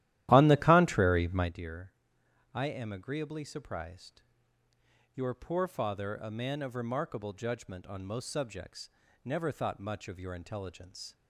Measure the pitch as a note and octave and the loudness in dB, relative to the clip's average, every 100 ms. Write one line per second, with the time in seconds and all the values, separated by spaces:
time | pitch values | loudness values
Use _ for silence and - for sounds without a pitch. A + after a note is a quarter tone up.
0 | _ _ - B2+ D3+ D3 - E3+ E3+ - | _ _ 8 8 10 8 8 8 8 4
1 | F2+ F2 E2+ F#2+ F2 F2 E2 E2 F#2+ _ | 4 4 2 0 -2 -4 -12 -12 -16 _
2 | _ _ _ _ _ A#2+ C#3+ A#2 A2 G2 | _ _ _ _ _ -6 -6 -6 -8 -8
3 | A2 D3+ D3 D#3 D3 D3+ - F2+ E2 F#2 | -8 -8 -6 -10 -10 -12 -10 -10 -10 -14
4 | - _ _ _ _ _ _ _ _ _ | -20 _ _ _ _ _ _ _ _ _
5 | _ - B2+ A#2+ - F3 F3+ - G#2+ G2+ | _ -6 -6 -6 -4 -2 -2 -2 -4 -2
6 | G2+ G#2+ G#2+ A2 B2+ D3 C3+ B2 A#2 B2+ | -6 -6 -8 -6 -6 -4 -6 -6 -4 -4
7 | D#3+ B2 G#2 F#2+ A#2 A#2+ - F#2 - G2 | -4 -6 -8 -6 -6 -6 -8 -14 -10 -10
8 | F#2+ A#2 - D#3 B2 G2 - - - _ | -6 -8 -6 -6 -6 -10 -12 -16 -18 _
9 | _ _ A#2+ D#3+ E3 - A2 - G2+ G#2 | _ _ -6 -4 -4 -2 -4 -4 -8 -8
10 | - F2+ F#2 F2+ D#2+ G#2+ F#2+ - F#2+ - | -10 -10 -8 -10 -8 -8 -8 -12 -18 -16
11 | - _ | -16 _